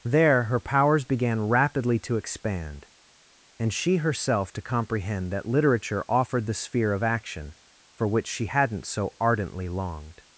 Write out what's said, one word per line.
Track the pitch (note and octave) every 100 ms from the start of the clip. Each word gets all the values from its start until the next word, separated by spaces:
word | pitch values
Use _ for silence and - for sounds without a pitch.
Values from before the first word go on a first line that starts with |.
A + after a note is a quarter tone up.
There | A#2+ D3 D#3+ C3
her | A2 B2
powers | - C#3 C#3+ D3+
began | C3 B2+ A#2+ A2+
rapidly | G#2+ A#2+ C#3+ - A#2+ A#2
to | - A#2
expand, | - - A2 F#2 D#2+ D2 - _ _ _ _ _ _ -
and | A2+
she | - E3+ F#3
herself | D#3 C3+ - A2 G2
to | -
comprehend | - A#2+ A2+ A2+ F#2 G2+ F#2
that | G2 -
literature | C3 D3 A#2 - G2+ -
offered | A#2+ C3 B2 A2
the |
sphere | G#2+ - B2 G#2+
of | G2
action | A2+ A2+ - E2+ D2 - _ _ _
for | _ G#2+
which | A2 -
she | -
hadn't | G#2+ C#3+ C3+ G#2
so | - - G2 _
ardently | A#2 A2 F#2+ F#2 F2+
longed. | F#2 F#2 D#2+ D2+ - _